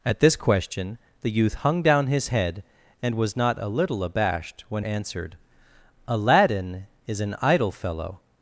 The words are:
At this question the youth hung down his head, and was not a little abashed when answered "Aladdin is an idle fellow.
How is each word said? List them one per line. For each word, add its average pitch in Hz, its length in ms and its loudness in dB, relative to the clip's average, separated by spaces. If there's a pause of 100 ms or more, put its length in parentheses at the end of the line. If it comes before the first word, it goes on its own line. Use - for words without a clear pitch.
At 117 160 -2
this 156 160 6
question 98 600 -2 (240)
the 120 80 -2
youth 110 240 4
hung 165 300 0
down 147 240 4
his 135 220 -2
head, 98 360 -2 (400)
and 120 140 -2
was 110 180 0
not 120 260 0
a 110 60 -4
little 117 380 -2
abashed 87 640 -2
when 107 160 -6
answered 101 540 -6 (720)
"Aladdin 104 800 2 (200)
is 107 120 -6
an 101 220 -4
idle 131 320 0
fellow. 85 480 -8 (220)